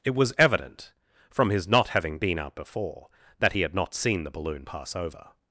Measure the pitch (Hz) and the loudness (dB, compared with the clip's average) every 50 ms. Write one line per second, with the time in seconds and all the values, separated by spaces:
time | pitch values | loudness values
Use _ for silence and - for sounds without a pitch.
0 | _ 135 127 131 135 117 - - 160 151 110 78 69 64 - - - - _ _ | _ 0 2 2 2 2 6 4 4 4 4 0 -2 -8 -16 -20 -20 -20 _ _
1 | _ _ _ _ _ _ - - 127 98 104 98 85 95 113 123 113 - - 101 | _ _ _ _ _ _ 0 2 2 4 2 0 2 4 4 4 4 4 0 0
2 | 82 78 78 80 107 95 87 80 76 69 _ - 78 - - 117 104 82 67 62 | 0 0 -4 -2 -2 -2 -2 -2 -4 -8 _ -14 -14 -10 -8 -8 -6 -6 -8 -12
3 | 69 - _ _ _ - _ _ 113 98 - 101 87 76 82 95 85 - - - | -18 -20 _ _ _ -20 _ _ 2 2 2 2 -2 0 0 -2 -4 -2 -6 -4
4 | - 123 107 87 78 71 - 78 78 80 76 71 67 - - 76 69 - - 92 | -2 -2 -2 -2 -4 -8 -10 -8 -6 -6 -6 -8 -10 -12 -12 -12 -12 -10 -8 -8
5 | 87 80 71 - - - _ _ _ _ | -8 -8 -8 -12 -20 -20 _ _ _ _